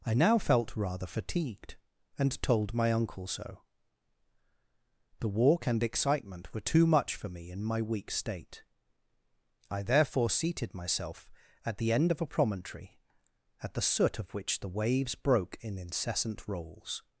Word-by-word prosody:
I 115 - -1
now 220 - +6
felt 120 - +2
rather 90 -3 -3
fatigued, 110 - -5 0.4
and 140 -1 0
told 110 -4 +2
my 115 -1 +3
uncle 115 -5 -2
so. - - -6 1.6
The 110 - -1
walk 130 +11 +4
and 120 -1 +2
excitement 105 - -1
were 110 - -5
too 165 +10 +5
much 155 -4 +4
for 105 - -8
me 85 -1 -12
in 95 +3 -7
my 115 +1 -1
weak 110 -2 -4
state. - - -5 1.1
I 100 +1 -4
therefore 130 0 +3
seated 165 -8 0
myself 90 -2 -3 0.3
at 115 -3 -4
the 115 0 0
end 155 +9 +4
of 170 - -1
a - - +1
promontory, 100 - -3 0.6
at - - -8
the - - -2
soot - - +4
of 100 -3 -8
which 100 -2 -1
the - - -7
waves 120 +7 0
broke 120 -10 +1
in 105 -4 -7
incessant 90 +4 -2
rolls. 85 -6 -7
115 Hz, 155 wpm, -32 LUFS, 100-130 Hz, 1.6 s, now